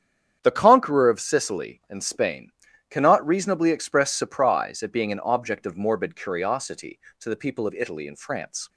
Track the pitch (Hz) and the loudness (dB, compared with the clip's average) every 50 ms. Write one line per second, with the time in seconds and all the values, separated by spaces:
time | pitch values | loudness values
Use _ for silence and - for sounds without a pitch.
0 | _ _ _ _ _ _ _ _ _ 123 - - - 214 254 262 - - 147 139 | _ _ _ _ _ _ _ _ _ 0 2 6 8 8 8 8 6 2 2 4
1 | 127 120 113 - - - - 139 - - 104 85 65 55 - _ _ _ 101 98 | 4 4 4 2 -2 0 0 0 0 -2 -6 -8 -8 -10 -12 _ _ _ -14 -10
2 | - - - - 113 92 76 65 - _ _ _ _ _ _ _ _ _ - 143 | -10 -10 -2 -2 -2 -2 -2 -8 -14 _ _ _ _ _ _ _ _ _ -4 2
3 | 139 156 190 - - 147 175 196 175 202 190 156 165 165 160 - - - - 143 | 6 6 6 6 4 -2 -2 -2 0 -4 -2 0 0 0 0 -2 -6 0 0 0
4 | 139 - - - - - - - 135 120 95 69 - - - - 110 101 - 120 | 0 0 -2 -6 -6 -6 -2 2 2 2 2 2 -2 -6 -8 -10 -10 -6 -4 -2
5 | 110 104 101 98 - 110 123 120 - - 104 - - 101 82 90 101 110 110 95 | -2 -2 -4 -4 -2 -2 -2 -2 -2 -6 -8 -6 -6 -10 -8 -4 -2 -2 -2 -2
6 | 92 85 - - - 101 90 85 92 101 120 135 - - - - - - - _ | -4 -8 -8 -12 -8 -6 -4 -4 -2 -4 -4 -4 -6 -10 -12 -14 -14 -18 -18 _
7 | _ - _ _ - 117 110 104 - 143 - - 110 101 92 92 123 - 85 78 | _ -20 _ _ -8 -8 -8 -6 -6 -8 -6 -4 -6 -6 -4 -6 -8 -6 -6 -10
8 | 76 71 73 - - - 143 98 - _ - - - - _ | -10 -12 -14 -16 -10 -8 -8 -8 -8 _ -12 -14 -14 -12 _